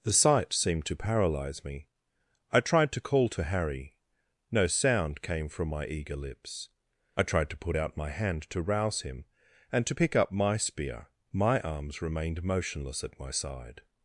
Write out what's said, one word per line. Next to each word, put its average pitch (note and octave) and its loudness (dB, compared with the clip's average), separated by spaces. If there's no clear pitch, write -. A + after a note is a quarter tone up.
The G#2+ 0
sight C#3+ 6
seemed E2 0
to E2 -2
paralyze D#2+ 0
me. C#2+ -10
I A#2+ 6
tried D#3 4
to - -6
call C3 4
to - -4
Harry D2+ -2
no G2+ 6
sound E2+ 2
came D#2 -4
from D#2+ -4
my D2+ -4
eager D2 -6
lips. - -12
I - 2
tried D#2 0
to - -10
put E2 -2
out D#2 -2
my D2+ -4
hand F2 -2
to F2 -4
rouse G#2 0
him C2 -10
and A#2+ 2
to - -4
pick D#3+ 0
up A2 4
my G2+ 2
spear; C#2 -6
my G#2+ 2
arms D2 -6
remained D#2+ -2
motionless F2 -4
at - -10
my C2+ -10
side. B1 -8